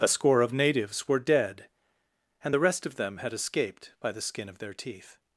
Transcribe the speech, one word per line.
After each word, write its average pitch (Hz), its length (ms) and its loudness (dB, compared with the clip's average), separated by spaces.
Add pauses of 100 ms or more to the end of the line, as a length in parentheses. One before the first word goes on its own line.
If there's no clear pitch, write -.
A - 40 8
score 135 340 4
of 120 140 4
natives 135 560 0
were 135 100 2
dead, 120 460 0 (760)
and 143 140 -2
the 143 60 2
rest 175 260 0
of 135 120 -10
them 98 200 -6
had 113 160 -8
escaped - 680 -6
by 113 120 -6
the 104 100 -12
skin - 260 -10
of 95 120 -20
their 101 140 -12
teeth. - 440 -16 (180)